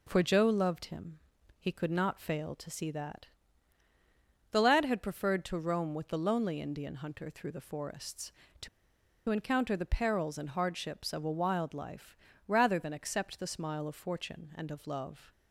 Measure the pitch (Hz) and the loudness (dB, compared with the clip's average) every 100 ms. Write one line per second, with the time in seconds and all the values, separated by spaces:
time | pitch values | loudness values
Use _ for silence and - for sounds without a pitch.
0 | - 185 170 196 226 208 185 170 - - | 2 2 6 6 6 6 2 0 -8 -10
1 | 180 156 - _ - _ 185 - 165 170 | -12 -16 -20 _ -20 _ -4 0 0 2
2 | 190 - - 151 160 - - - 160 151 | 2 0 -4 -2 -2 -8 -10 -6 -4 -4
3 | 147 - - _ _ _ _ _ _ _ | -6 -10 -18 _ _ _ _ _ _ _
4 | _ _ _ _ _ 214 233 294 285 233 | _ _ _ _ _ 6 8 8 6 0
5 | 202 - 196 190 - 175 160 175 165 151 | -2 -2 0 0 0 -2 0 0 0 -4
6 | 156 160 175 233 208 151 143 147 143 143 | -2 0 2 2 0 -2 -4 -6 -6 -8
7 | 151 143 151 - - 151 - 151 143 139 | -10 -8 -12 -8 -8 -8 -8 -6 -6 -8
8 | - - - - - - - _ _ _ | -12 -12 -14 -14 -20 -20 -20 _ _ _
9 | _ _ - 220 - 262 233 190 180 - | _ _ -2 -2 2 0 2 -2 2 2
10 | 226 208 156 151 147 147 180 165 - - | 4 2 0 -4 -6 0 -2 -2 -8 -6
11 | - 156 156 156 180 180 156 147 143 - | -6 -4 -4 0 2 2 0 -4 -8 -12
12 | - - - - - 214 240 180 151 151 | -16 -20 -20 -20 2 4 6 4 0 -6
13 | - 208 196 - 180 - 156 151 151 - | -2 -2 -2 -6 -8 -4 -4 -2 -4 -6
14 | 180 170 - - 160 160 156 147 - 139 | -6 -6 -6 -10 -14 -10 -8 -8 -4 -4
15 | 131 147 - _ _ | -6 -10 -20 _ _